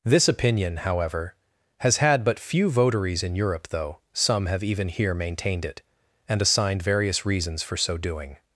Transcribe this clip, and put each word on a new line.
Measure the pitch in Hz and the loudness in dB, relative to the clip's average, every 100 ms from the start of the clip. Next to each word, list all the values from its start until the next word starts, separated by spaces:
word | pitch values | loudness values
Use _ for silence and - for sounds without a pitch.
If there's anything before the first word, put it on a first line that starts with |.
This | 113 160 - | 4 4 4
opinion, | 123 123 110 90 82 | 2 2 2 -2 -2
however, | 95 90 82 82 87 _ _ _ _ _ | -2 0 -2 -4 -8 _ _ _ _ _
has | 127 - | 0 4
had | 151 139 | 4 4
but | 113 110 | 2 -2
few | - 170 202 | -2 0 2
votaries | 123 123 110 92 87 | 4 4 2 -2 -2
in | 92 | -2
Europe: | 90 104 82 - | 0 0 -2 -4
though | 82 76 - _ | -6 -6 -10 _
some | - - 107 90 | -2 0 2 0
have | 92 | -2
even | 104 101 95 | -2 -2 -2
here | 85 101 | 0 0
maintained | 87 85 85 101 90 | 0 -4 -4 -4 -2
it, | 78 - _ _ _ _ - | -6 -10 _ _ _ _ -4
and | 107 | 0
assigned | 98 - 98 98 | 2 2 2 0
various | 90 101 101 92 | 0 2 2 0
reasons | 101 95 85 80 | 0 0 -2 -6
for | - 90 | -6 -4
so | - 85 | -2 -2
doing. | 87 78 71 71 _ | -4 -6 -10 -16 _